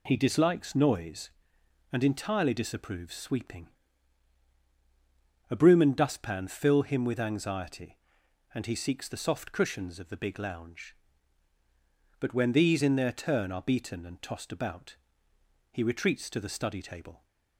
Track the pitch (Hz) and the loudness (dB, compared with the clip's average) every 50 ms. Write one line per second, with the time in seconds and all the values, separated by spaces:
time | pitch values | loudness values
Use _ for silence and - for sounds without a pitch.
0 | _ - 139 110 135 123 - - 156 170 180 - - - - 135 143 147 113 87 | _ 0 2 2 2 2 4 4 2 2 2 -2 -8 -4 2 4 4 4 4 0
1 | 82 80 76 - - - _ _ _ _ _ _ _ _ _ _ _ _ - 123 | -4 -10 -12 -12 -14 -16 _ _ _ _ _ _ _ _ _ _ _ _ -2 2
2 | 131 143 139 - - - 214 214 170 135 117 120 110 - - 107 - - 101 85 | 2 2 2 2 -4 -2 0 2 2 2 2 0 -2 -4 -6 -10 -6 -8 -8 -8
3 | 87 85 - - - - 139 123 - - - 90 80 - _ _ _ _ _ _ | -8 -12 -12 -14 -4 -4 -4 -4 -4 -8 -16 -16 -16 -18 _ _ _ _ _ _
4 | _ _ _ _ _ _ _ _ _ _ _ _ _ _ _ _ _ _ _ _ | _ _ _ _ _ _ _ _ _ _ _ _ _ _ _ _ _ _ _ _
5 | _ _ _ _ _ _ _ _ _ _ 123 104 139 180 180 170 156 143 127 143 | _ _ _ _ _ _ _ _ _ _ 0 8 10 10 10 10 8 6 6 2
6 | 147 - - - - - 101 95 92 98 - - - 147 143 143 135 - 143 131 | 0 0 -2 -10 -6 -6 -4 -4 -6 -8 -8 0 2 4 4 4 2 2 -2 0
7 | 120 120 113 107 113 107 107 101 - 104 98 95 90 82 - - 87 82 - _ | 0 -2 -2 -2 -4 -4 -4 -4 -4 -6 -6 -6 -6 -10 -12 -16 -16 -18 -18 _
8 | _ _ _ _ _ _ _ _ _ _ - 120 104 113 117 - - - 127 - | _ _ _ _ _ _ _ _ _ _ -10 -8 -6 -4 -6 -4 -2 -4 -4 -4
9 | - - - - - - 151 - - - - - 185 - - - 95 87 87 95 | -6 -12 -10 -4 -2 -2 -2 -2 -6 -10 -2 -2 -2 -2 -2 -8 -8 -10 -10 -12
10 | 90 _ 104 - - 101 90 - 104 101 90 85 82 82 85 - - - - _ | -12 _ -8 -6 -6 -6 -6 -6 -8 -8 -8 -10 -12 -18 -18 -18 -18 -20 -20 _
11 | _ _ _ _ _ _ _ _ _ _ _ _ _ _ _ _ _ _ _ _ | _ _ _ _ _ _ _ _ _ _ _ _ _ _ _ _ _ _ _ _
12 | _ _ _ _ - 117 - 123 123 123 117 147 175 170 165 151 147 139 139 135 | _ _ _ _ -6 -2 2 2 2 4 6 6 6 6 4 4 4 4 4 4
13 | 131 123 - - - - 147 117 98 90 92 92 - - 131 120 - - 101 87 | 2 0 -2 -4 -4 -2 0 0 0 -2 -6 -4 0 0 0 0 -2 -6 -12 -10
14 | 85 87 90 - - - 113 - - _ 110 87 127 101 82 90 - - - _ | -10 -12 -14 -14 -10 -10 -10 -10 -10 _ -8 -6 -6 -6 -6 -8 -16 -20 -20 _
15 | _ _ _ _ _ _ _ _ _ _ _ _ _ _ _ - 113 113 120 - | _ _ _ _ _ _ _ _ _ _ _ _ _ _ _ 0 0 0 0 0
16 | - - - - - - - 117 98 98 - - - 107 95 95 - - 90 85 | 0 -2 -2 -2 -8 -8 -8 -8 -8 -6 -6 -4 -6 -4 -4 -8 -12 -12 -16 -14
17 | 82 82 85 _ _ _ _ _ _ _ _ | -14 -18 -20 _ _ _ _ _ _ _ _